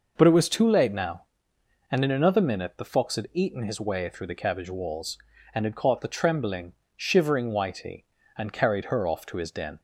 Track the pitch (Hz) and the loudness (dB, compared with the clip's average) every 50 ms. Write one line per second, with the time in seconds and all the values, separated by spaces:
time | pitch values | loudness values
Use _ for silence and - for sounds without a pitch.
0 | _ _ _ - 160 170 165 170 160 - - - 226 226 214 185 139 110 101 98 | _ _ _ 6 8 8 8 6 4 2 2 2 4 4 6 4 4 2 0 -4
1 | 92 85 87 90 _ _ _ _ _ _ _ _ _ _ _ _ _ _ - 127 | -6 -6 -8 -12 _ _ _ _ _ _ _ _ _ _ _ _ _ _ -2 0
2 | 135 135 135 135 151 185 190 226 185 139 107 92 90 87 _ - - - - 139 | 0 0 0 2 2 4 4 4 2 2 0 -2 -4 -6 _ -12 -14 -2 0 -2
3 | 120 - - 117 104 - _ 170 190 - - 127 117 101 104 - 104 104 98 92 | 0 0 -6 -6 -6 -6 _ -2 -2 -2 -4 -6 -6 -6 -6 -6 -4 -4 -4 -4
4 | 90 87 - - 98 87 87 - - 101 90 92 87 92 92 92 90 85 78 80 | -4 -6 -8 -10 -10 -10 -8 -4 -4 -4 -4 -4 -6 -8 -8 -6 -6 -6 -8 -8
5 | 82 - - _ _ _ _ - - - _ 117 110 110 107 - - 139 120 - | -10 -12 -12 _ _ _ _ -20 -20 -8 _ -2 -2 -2 -4 0 2 2 2 2
6 | - - - - - 165 160 156 120 104 95 87 87 87 - _ _ _ _ - | -2 -10 -6 0 0 0 0 0 -2 -4 -4 -6 -8 -12 -18 _ _ _ _ -10
7 | - - - 185 156 151 147 127 120 117 107 101 98 92 90 - - 90 90 - | -6 4 4 4 4 4 0 0 0 0 -2 -2 -2 -2 -6 -10 -12 -14 -14 -14
8 | _ _ _ _ _ _ _ - 110 107 - - 135 117 104 98 - - 139 120 | _ _ _ _ _ _ _ -8 -8 -8 0 0 2 2 2 0 -2 -2 -2 0
9 | 95 85 80 - - - - 92 82 80 _ 90 82 76 78 80 | 0 -2 -2 -4 -6 -10 -6 -6 -6 -6 _ -8 -8 -8 -8 -12